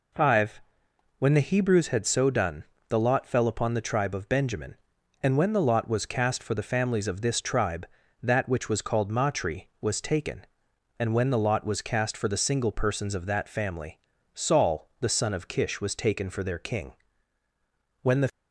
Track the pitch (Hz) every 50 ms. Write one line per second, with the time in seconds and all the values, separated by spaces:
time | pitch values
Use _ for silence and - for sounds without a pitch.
0 | _ _ _ - 156 143 120 107 107 107 - - - _ _ _ _ _ _ _
1 | _ _ _ _ 135 139 151 151 135 - 190 202 196 190 185 175 156 - - 113
2 | 98 - - 127 131 139 127 120 95 87 73 76 - _ _ _ _ _ 117 110
3 | 113 120 131 135 - - - 123 117 117 - - 117 117 117 117 - - - 107
4 | 101 98 98 98 95 _ 127 139 139 127 107 80 67 64 - _ _ _ _ _
5 | _ _ _ _ - 135 131 139 170 208 220 208 165 123 113 113 - - 113 101
6 | - _ - 131 123 127 123 - - - 117 101 101 - 127 127 127 127 120 107
7 | 98 104 87 95 113 120 117 - - - - 123 107 90 85 85 92 - _ _
8 | _ _ _ _ - 117 123 131 - - 127 117 - - 110 101 - - - 110
9 | 104 98 110 120 135 147 - - - 87 76 82 - _ _ _ - 107 101 -
10 | - - 156 156 151 - - - - _ _ _ _ _ _ _ _ _ _ _
11 | 117 113 113 117 123 135 131 110 104 107 107 - - 107 101 - - - 123 110
12 | 107 - - - - 107 101 92 - - 139 139 120 107 - - - 104 98 -
13 | 107 101 98 92 87 98 101 104 - - - 110 107 98 87 82 76 80 - _
14 | _ _ _ _ _ _ _ - - - 170 147 113 85 80 76 - _ _ _
15 | - 113 - - 123 107 101 90 - _ - - 110 - - - 101 101 - -
16 | - 113 98 - 95 92 - - 92 92 87 82 _ - 131 104 71 64 - _
17 | _ _ _ _ _ _ _ _ _ _ _ _ _ _ _ _ _ _ _ _
18 | _ 127 127 139 139 123 _ _ _ _